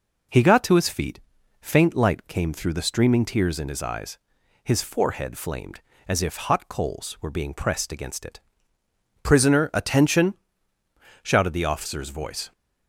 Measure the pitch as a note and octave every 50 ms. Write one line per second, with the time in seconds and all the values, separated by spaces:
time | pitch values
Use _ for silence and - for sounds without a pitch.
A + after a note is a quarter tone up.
0 | _ _ _ _ _ _ - B2+ A#2+ E3+ G#3+ B3 - - F#3 F3 - - - -
1 | D2 - - - _ _ _ _ _ _ _ _ - - - D3+ E3 E3 - C3
2 | A#2 G2+ D#2 - _ - - F#2+ E2+ D#2+ D2+ - - F2+ D#2 E2 D#2+ - - A2+
3 | A#2 B2 A#2+ A#2+ A2+ - - A2+ F#2 F2 D#2+ D#2+ D2+ C#2 C#2+ - C#2 A#1+ A#1 A1
4 | G1+ - - _ _ _ _ _ _ _ _ _ _ - B2 - - - - A#3+
5 | G3 - - - C#2 B1+ A#1+ - - F2 D2 B1 G1+ G1+ G1+ - _ _ _ _
6 | _ - F#2 E2+ F#2 D#2+ - - - - D3+ - _ _ - - F2 C2 G#1 -
7 | - - - - - D#2 C#2+ E2+ D2 C#2+ C#2+ - - - E2 - - - D#2+ C#2
8 | C#2 C2 - - - - - - _ _ _ _ _ _ _ _ _ _ _ _
9 | _ _ _ _ _ - D3 C3+ A#2+ C#3+ C#3+ C#3+ D#3 - - G2+ - - - C#3
10 | D3 D3+ - E3+ E3+ F#3+ G3+ _ _ _ _ _ _ _ _ _ _ _ _ _
11 | _ - - _ _ - - G#2+ F#2+ F2+ D#2+ F2 E2 D2+ D#2 - - - - D2+
12 | C2+ C2+ C#2 D#2 D2 - - - - - _ _ _ _ _ _ _